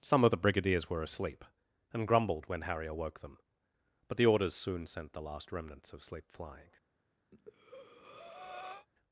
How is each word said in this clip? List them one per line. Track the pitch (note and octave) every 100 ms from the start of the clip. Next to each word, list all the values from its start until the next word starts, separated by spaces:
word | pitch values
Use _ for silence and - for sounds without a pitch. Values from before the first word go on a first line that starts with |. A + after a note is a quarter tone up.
Some | - C#3+
of | A#2
the | F2+
brigadiers | G2 G2 F#2+ F2 D#2+
were | E2+
asleep, | D#2 - F#2 C2+ - _ _ _ _
and | B2 G#2+
grumbled | A#2 G#2+ D#2+ -
when | F2
Harry | E2 E2 D#2+
awoke | D#2 D#2+ -
them, | - C2+ _ _ _ _ _ _ _
but | -
the |
orders | A#2+ G#2+ F#2
soon | - - F2+ D#2+
sent | - D#2
the | -
last | D2+ D2 -
remnants | F2 D#2+ C#2 -
of | D2+
sleep | - E2 _
flying. | - E2 C#2 - _ _ _ _ _ _ - - _ _ C5 - - - - E5+ F4 F#4 F4+ F#4 G4 G4 _ _